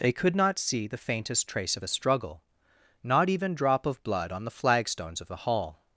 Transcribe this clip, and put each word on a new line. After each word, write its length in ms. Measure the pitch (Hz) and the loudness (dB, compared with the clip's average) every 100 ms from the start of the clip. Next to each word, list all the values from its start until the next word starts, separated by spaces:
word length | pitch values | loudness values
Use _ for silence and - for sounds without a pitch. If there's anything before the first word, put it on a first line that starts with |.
They 100 | 123 | 0
could 240 | - 180 | 2 0
not 220 | 185 196 196 | 2 0 0
see 300 | - 123 104 | -2 -2 -4
the 100 | 123 | -6
faintest 500 | - 113 110 120 - | -4 -4 -2 -2 -2
trace 300 | 113 92 - | -4 -4 -4
of 80 | |
a 60 | 95 | -4
struggle, 560 | - 131 131 85 80 _ _ _ _ _ _ | -2 2 0 -2 -12 _ _ _ _ _ _
not 260 | 120 135 185 | 2 4 4
even 280 | 190 190 165 | 2 0 0
drop 280 | 139 135 | 2 2
of 200 | 151 131 | 0 -4
blood 260 | - 95 85 | -2 -2 -2
on 140 | 90 | -6
the 80 | 113 | -8
flagstones 680 | - 131 120 110 - 82 85 | 0 4 4 2 -6 -8 -10
of 60 | 87 | -10
the 120 | 87 | -6
hall. 440 | - 113 85 78 _ | 0 0 -2 -10 _